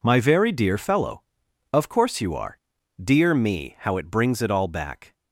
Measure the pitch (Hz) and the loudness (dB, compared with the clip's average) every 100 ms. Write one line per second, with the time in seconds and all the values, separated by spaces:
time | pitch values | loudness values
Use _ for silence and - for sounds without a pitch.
0 | 120 123 120 170 226 147 101 101 - 196 | 2 2 4 2 2 0 0 0 -2 -2
1 | 113 - _ _ _ _ _ 147 - - | -2 -8 _ _ _ _ _ -2 0 0
2 | 240 - 95 69 52 - _ _ _ - | 0 -2 -6 -4 -8 -14 _ _ _ -12
3 | 95 143 170 151 110 90 65 - - 92 | 2 4 4 2 2 -2 -8 -6 -4 -4
4 | 82 107 123 120 110 98 95 80 73 64 | -2 0 0 0 0 0 -2 -6 -8 -12
5 | - _ _ | -20 _ _